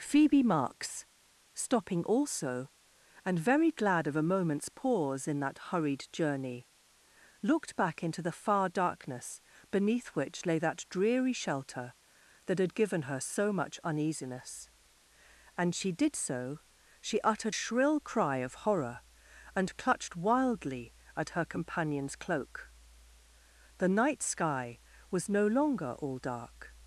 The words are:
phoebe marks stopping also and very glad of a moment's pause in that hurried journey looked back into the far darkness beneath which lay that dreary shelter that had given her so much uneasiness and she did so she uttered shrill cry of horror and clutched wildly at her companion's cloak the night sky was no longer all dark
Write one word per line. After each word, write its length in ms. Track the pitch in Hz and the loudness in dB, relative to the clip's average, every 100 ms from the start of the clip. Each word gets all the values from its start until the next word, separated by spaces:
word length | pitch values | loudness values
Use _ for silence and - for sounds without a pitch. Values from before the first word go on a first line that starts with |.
phoebe 420 | - 294 302 285 | 4 6 8 8
marks 640 | 240 160 127 - - - - _ _ _ _ | 6 4 2 -4 -10 -10 -14 _ _ _ _
stopping 500 | - - 240 - 175 | -8 0 0 0 -2
also 680 | - 233 294 - 143 123 135 _ _ _ _ - | 2 2 2 -2 -4 -4 -8 _ _ _ _ -8
and 140 | 190 180 | -2 0
very 340 | 160 285 330 | 4 4 4
glad 360 | - 208 175 156 | 2 2 4 2
of 80 | |
a 80 | 151 | 0
moment's 440 | 156 190 170 147 - | 2 2 2 -2 -6
pause 600 | - 269 226 143 135 160 | -4 0 2 0 -2 -4
in 120 | 147 | -2
that 200 | 135 - - | -4 -6 -4
hurried 380 | 180 151 135 - | 0 0 -2 -6
journey 560 | - 156 139 131 123 - _ _ _ _ - - - | -2 -2 0 -4 -10 -14 _ _ _ _ -20 -20 -6
looked 340 | 202 311 - | 0 0 0
back 280 | - 185 - | 0 0 0
into 180 | 165 156 | -6 -4
the 100 | 165 | -6
far 360 | - - 202 185 | -4 2 2 2
darkness 760 | 196 180 - - 123 - - _ - - | 2 0 -2 -10 -10 -10 -16 _ -20 -2
beneath 400 | 196 202 240 - | 0 2 0 -2
which 360 | - 139 - | -4 -4 -4
lay 140 | 180 160 | 0 2
that 260 | 160 - - | 0 -2 -6
dreary 440 | 180 208 254 254 | 0 2 2 0
shelter 600 | 240 - 139 131 - 123 - _ _ - - - | -2 -2 -4 -4 -10 -10 -14 _ _ -20 -14 -2
that 120 | 185 | 0
had 140 | 185 | 0
given 300 | - 214 180 | 2 0 0
her 160 | 135 135 | -2 -6
so 340 | - - 208 | -4 -2 0
much 260 | 190 151 - | 0 -4 -6
uneasiness 840 | 175 151 151 156 131 127 - - - _ _ _ _ _ - - - - | -4 0 -2 -2 -8 -10 -12 -16 -16 _ _ _ _ _ -20 -20 -10 0
and 160 | 175 | 0
she 180 | 170 196 | 0 -2
did 240 | 170 302 | 2 0
so 440 | - - 127 127 151 - _ - - | 0 -4 -4 -4 -8 -14 _ -20 -12
she 220 | - 208 | -4 2
uttered 340 | - 214 226 | 2 2 -2
shrill 460 | - - 233 277 302 | -4 -2 2 2 0
cry 380 | - 233 160 131 | 0 0 2 0
of 280 | 127 - 214 | -2 -4 0
horror 340 | 196 120 117 - - - - - 196 | 0 0 -8 -18 -20 -20 -20 -6 -2
and 200 | 185 - | -2 -2
clutched 380 | - 247 - 175 | 0 0 -2 -2
wildly 800 | 190 247 262 226 143 131 117 - - - | 2 4 2 0 -4 -6 -10 -18 -10 -6
at 140 | 151 | -4
her 140 | 180 | -4
companion's 680 | 156 175 170 - 156 143 139 | -4 -4 -4 -2 -2 -2 -4
cloak 560 | - - 156 113 - - - - - - - - - - - - - | -8 -2 -2 -2 -12 -18 -20 -20 -20 -20 -20 -20 -20 -20 -20 -20 -2
the 100 | 185 | 2
night 340 | 196 269 277 | 4 2 0
sky 580 | - - 165 135 123 117 - - - | -6 -2 0 0 -4 -12 -20 -20 -4
was 180 | 185 185 | -4 0
no 180 | 202 208 | 2 4
longer 500 | 240 302 247 135 - | 4 2 0 -4 -4
all 220 | 143 131 | -4 -4
dark 560 | 135 120 117 - - - | -4 -6 -8 -16 -20 -20